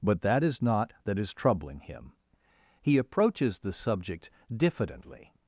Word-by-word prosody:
But 105 Hz, -1 st, +2 dB
that 130 Hz, +5 st, +3 dB
is 155 Hz, -8 st, 0 dB
not 115 Hz, -2 st, +1 dB
that 100 Hz, -1 st, -2 dB
is 105 Hz, -4 st, -4 dB
troubling 70 Hz, -1 st, 0 dB
him. -, -, -17 dB, 0.7 s
He 145 Hz, -1 st, +4 dB
approaches 135 Hz, -, +1 dB
the 95 Hz, +1 st, -6 dB
subject 90 Hz, -3 st, -4 dB, 0.3 s
diffidently. 170 Hz, +7 st, -3 dB
110 Hz, 140 wpm, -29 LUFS, 95-135 Hz, 0.7 s, He